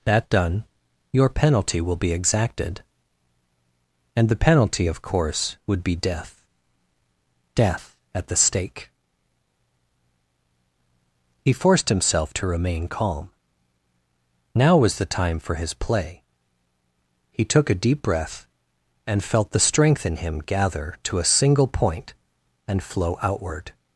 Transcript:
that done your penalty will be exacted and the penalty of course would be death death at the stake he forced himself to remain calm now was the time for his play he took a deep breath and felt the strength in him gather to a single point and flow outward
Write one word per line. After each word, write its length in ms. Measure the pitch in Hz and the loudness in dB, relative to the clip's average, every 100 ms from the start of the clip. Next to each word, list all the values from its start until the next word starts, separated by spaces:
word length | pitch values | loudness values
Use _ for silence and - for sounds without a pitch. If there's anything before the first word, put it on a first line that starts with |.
that 280 | - 107 - | 2 0 2
done 320 | 101 87 95 - _ _ _ _ | 0 2 -2 -6 _ _ _ _
your 160 | 131 135 | 2 2
penalty 500 | - 156 123 - 87 | 4 4 4 0 -4
will 160 | 85 | -2
be 180 | 85 90 | -2 -2
exacted 720 | 85 90 107 113 - - 98 _ _ _ _ _ _ _ _ _ _ _ _ _ | 0 0 0 -2 -2 -6 -8 _ _ _ _ _ _ _ _ _ _ _ _ _
and 140 | - 113 | 0 2
the 140 | 110 | 4
penalty 440 | - 160 107 - 87 | 4 6 4 0 -2
of 160 | 82 | -2
course 560 | - 92 80 - - - - | -4 -2 -2 -4 -8 -8 -4
would 160 | 98 | -2
be 120 | 90 85 | -2 -2
death 400 | 92 80 - - _ _ _ _ _ _ _ _ _ _ _ | -4 -6 -12 -20 _ _ _ _ _ _ _ _ _ _ _
death 400 | - 104 - - _ _ | 2 2 0 -10 _ _
at 140 | - - | -10 -4
the 80 | 90 | 0
stake 540 | - 98 87 - - _ _ _ _ _ _ _ _ _ _ _ _ _ _ _ _ _ _ _ _ _ _ _ _ _ | 0 0 -6 -12 -20 _ _ _ _ _ _ _ _ _ _ _ _ _ _ _ _ _ _ _ _ _ _ _ _ _
he 100 | - | -2
forced 380 | 127 185 190 - | 2 4 4 2
himself 440 | 98 - 82 78 | 0 2 0 -2
to 120 | - 92 | -4 -4
remain 400 | 85 90 82 87 | -2 -2 -2 -6
calm 420 | - 107 76 87 _ _ _ _ _ _ _ _ _ _ _ _ | -4 -4 -4 -10 _ _ _ _ _ _ _ _ _ _ _ _
now 220 | 110 143 175 | 2 4 6
was 220 | 107 - | 4 0
the 140 | 98 | -6
time 280 | - 87 82 | -2 -2 -2
for 160 | - 80 | -6 -6
his 180 | 82 | -6
play 480 | - - 113 82 87 _ _ _ _ _ _ _ _ _ _ _ | -6 -2 -2 -4 -14 _ _ _ _ _ _ _ _ _ _ _
he 120 | - | -6
took 240 | 110 151 147 | 0 2 2
a 120 | 95 | 0
deep 240 | 113 147 | 0 -2
breath 420 | - 80 78 - _ _ _ _ _ _ - | -2 -4 -4 -14 _ _ _ _ _ _ -4
and 180 | 101 | -4
felt 280 | - 113 104 | 0 0 0
the 80 | 104 | 0
strength 440 | - - 151 147 | 0 4 4 2
in 120 | 90 80 | 0 -4
him 220 | 85 78 | -4 -6
gather 580 | - 98 98 76 76 - | -4 0 0 -2 -10 -10
to 140 | - 92 | -4 -2
a 60 | |
single 440 | - - 139 143 131 | 0 2 4 4 2
point 440 | - 101 82 - - _ _ _ _ - | 0 0 -2 -12 -20 _ _ _ _ -4
and 140 | 98 | -4
flow 340 | - - 85 - | -4 -4 -4 -2
outward 500 | 98 101 90 80 - _ _ | -4 -4 -8 -12 -14 _ _